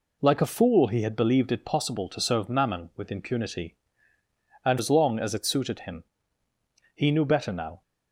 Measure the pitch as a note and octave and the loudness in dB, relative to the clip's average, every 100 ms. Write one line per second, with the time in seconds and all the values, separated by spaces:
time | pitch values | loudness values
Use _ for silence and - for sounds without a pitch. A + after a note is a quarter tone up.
0 | _ _ C#3+ C#3+ D3+ - A#3+ A3 A#2+ A#2 | _ _ 2 2 -2 2 4 6 4 2
1 | A2 A2 A#2 C3 B2 A#2+ - D#3 - A2 | -2 0 4 4 2 -2 -2 -2 -2 -6
2 | F2+ - - A#2 G2+ B2+ C3+ F2 E2 - | -8 -6 -2 -2 0 -2 0 -2 -8 -12
3 | G2+ G2 - A#2+ G#2+ - E2 _ _ _ | -8 -8 -4 -4 -4 -6 -10 _ _ _
4 | _ _ _ _ _ _ C3 B2 A2 D3 | _ _ _ _ _ _ -2 0 2 2
5 | D3 A2+ A2 G#2 - C#3 B2+ B2 - E2 | 2 0 -4 -4 -2 -2 -4 -6 -10 -14
6 | - _ _ _ _ _ _ _ _ - | -16 _ _ _ _ _ _ _ _ -2
7 | D3 D3+ C#3+ D3 - F2+ D#2+ E2+ _ _ | 2 2 2 0 0 -6 -8 -10 _ _
8 | _ | _